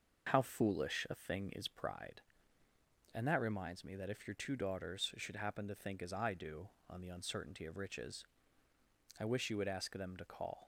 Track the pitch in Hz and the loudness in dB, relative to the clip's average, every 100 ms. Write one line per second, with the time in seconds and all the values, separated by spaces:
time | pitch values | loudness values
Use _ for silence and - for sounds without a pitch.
0 | _ _ - 131 - - 110 85 67 - | _ _ 6 6 6 6 6 8 2 2
1 | - - - 95 98 - 104 - - 50 | -2 -6 -2 -2 -2 -4 -6 -2 -2 -2
2 | - - - - _ _ - _ _ _ | -10 -12 -20 -20 _ _ -20 _ _ _
3 | - 113 123 160 113 101 87 92 76 95 | -6 0 4 4 4 2 -2 -4 -6 -4
4 | 95 104 - 104 - 135 98 92 87 92 | -2 -2 -4 -4 -2 0 2 2 -2 -2
5 | - - - 104 104 107 101 101 101 95 | -2 -2 -6 0 0 0 -4 -4 -4 -4
6 | 87 95 113 90 80 76 95 - - 90 | -2 2 2 2 -4 -4 -8 -14 -12 -8
7 | 90 90 - 107 73 - 78 98 98 - | -6 -4 -2 -2 -4 -6 -6 -4 -4 -4
8 | 65 - - _ _ - _ _ _ _ | -4 -6 -12 _ _ -20 _ _ _ _
9 | - - 110 123 - 104 98 95 - 98 | -20 -4 2 2 2 2 2 2 -2 -4
10 | 92 90 87 - 85 - | -4 -6 -10 -4 -4 -4